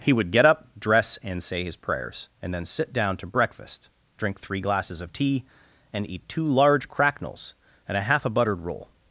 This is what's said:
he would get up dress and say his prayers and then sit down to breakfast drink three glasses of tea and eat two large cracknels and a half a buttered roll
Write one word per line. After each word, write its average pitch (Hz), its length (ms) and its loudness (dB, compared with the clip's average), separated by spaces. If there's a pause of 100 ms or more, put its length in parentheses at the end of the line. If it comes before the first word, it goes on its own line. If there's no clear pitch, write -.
he 143 120 4
would 104 180 2
get 120 160 8
up 156 200 4 (120)
dress 107 420 2
and 92 220 -6
say 90 200 -4
his 87 120 -6
prayers - 540 -6 (120)
and 90 120 -6
then 87 120 -6
sit - 260 -2
down 101 260 0
to 87 100 -12
breakfast - 640 -4 (260)
drink 101 220 -4
three 98 200 -6
glasses 95 400 -2
of 87 140 -12
tea 139 320 -2 (480)
and 104 160 -4
eat 90 180 -12
two 160 200 -4
large 143 420 4
cracknels - 640 -4 (340)
and 92 80 -4
a 98 60 0
half 135 240 0
a 131 40 0
buttered 107 320 0
roll 82 300 -8 (180)